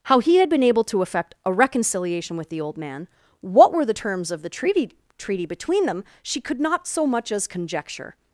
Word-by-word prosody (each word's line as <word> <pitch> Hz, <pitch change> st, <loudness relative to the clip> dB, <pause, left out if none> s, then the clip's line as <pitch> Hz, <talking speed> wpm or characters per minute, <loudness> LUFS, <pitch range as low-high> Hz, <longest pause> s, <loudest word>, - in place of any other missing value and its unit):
How 265 Hz, -1 st, +5 dB
he 335 Hz, +8 st, +5 dB
had 375 Hz, 0 st, +5 dB
been 310 Hz, -6 st, +3 dB
able 240 Hz, -2 st, +4 dB
to 205 Hz, -3 st, -1 dB
effect 180 Hz, -2 st, -4 dB
a 185 Hz, -, 0 dB
reconciliation 185 Hz, -, 0 dB
with 160 Hz, -2 st, -10 dB
the 160 Hz, -1 st, -7 dB
old 150 Hz, +1 st, -8 dB
man, 150 Hz, +2 st, -10 dB, 0.3 s
what 270 Hz, -, +7 dB
were 320 Hz, -3 st, +1 dB
the 220 Hz, -, 0 dB
terms 190 Hz, -5 st, -5 dB
of 165 Hz, -3 st, -7 dB
the 170 Hz, -, -9 dB
treaty 345 Hz, -, -1 dB, 0.2 s
treaty 190 Hz, -4 st, -5 dB
between 345 Hz, -, -1 dB
them, 185 Hz, +2 st, -4 dB, 0.2 s
she 290 Hz, -, -4 dB
could 290 Hz, +2 st, -6 dB
not 350 Hz, +2 st, -1 dB
so 320 Hz, -3 st, -1 dB
much 235 Hz, -3 st, -1 dB
as 205 Hz, -2 st, -1 dB
conjecture. 170 Hz, -4 st, -8 dB
205 Hz, 215 wpm, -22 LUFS, -, 0.3 s, what